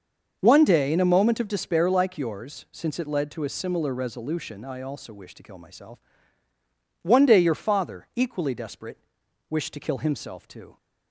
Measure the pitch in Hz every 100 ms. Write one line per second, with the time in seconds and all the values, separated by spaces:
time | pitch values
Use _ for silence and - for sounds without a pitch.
0 | _ _ _ _ 196 294 262 160 139 165
1 | 180 175 220 233 208 208 - 165 180 185
2 | 185 - 123 101 127 - - - 160 -
3 | 147 147 147 - 143 - 185 175 147 127
4 | 127 120 120 165 - 101 131 127 135 143
5 | - 101 90 - - 92 85 - 101 120
6 | _ _ _ _ _ _ _ _ _ _
7 | 170 254 277 202 170 175 - 202 151 92
8 | _ - 240 - 147 120 110 - 113 -
9 | _ _ _ _ _ 156 - 147 - 131
10 | 151 143 117 92 _ 117 87 - _ _
11 | _